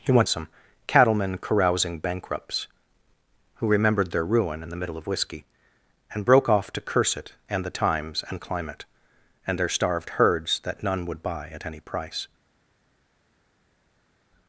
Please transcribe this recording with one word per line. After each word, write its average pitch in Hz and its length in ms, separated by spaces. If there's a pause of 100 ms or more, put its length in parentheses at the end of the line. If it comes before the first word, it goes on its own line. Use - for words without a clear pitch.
He - 80
went 117 180
some - 200 (380)
cattlemen 107 520
carousing 90 600
bankrupts, - 680 (880)
who 113 120
remembered 104 460
their 82 120
ruin 87 380
in 82 60
the 87 80
middle 85 200
of 80 120
whiskey, 85 360 (720)
and 104 100
broke 127 240
off 104 220
to - 100
curse - 360
it - 160 (180)
and 95 140
the 90 60
times 80 580
and 92 120
climate, 82 440 (600)
and 90 140
their 87 100
starved 87 420
herds 85 500
that 90 240
none 95 200
would 82 160
buy 78 280
at 78 180
any 78 140
price. - 480 (2250)